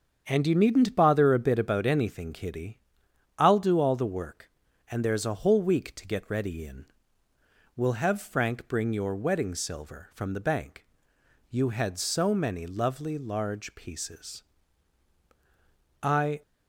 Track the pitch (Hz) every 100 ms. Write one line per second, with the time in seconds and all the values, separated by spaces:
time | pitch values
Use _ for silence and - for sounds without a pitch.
0 | _ _ - 139 147 170 220 247 240 -
1 | 156 147 143 127 127 117 113 101 110 151
2 | 107 - 82 - 92 80 90 - _ _
3 | _ _ _ - 160 208 185 170 139 127
4 | 120 92 80 - - _ _ _ _ 120
5 | 113 110 113 101 190 214 185 165 - -
6 | - 101 - 107 101 80 76 65 - _
7 | _ _ _ _ _ _ _ - 123 113
8 | 170 202 - 139 117 123 - 117 113 107
9 | 98 98 135 190 104 87 - 80 76 76
10 | - - 98 98 113 139 71 - _ _
11 | _ _ _ _ _ 120 131 113 107 90
12 | - - 185 208 143 90 82 95 123 135
13 | 151 151 123 107 104 104 - - - 82
14 | - 85 - - _ _ _ _ _ _
15 | _ _ _ _ _ _ _ _ _ _
16 | 143 147 147 147 _ _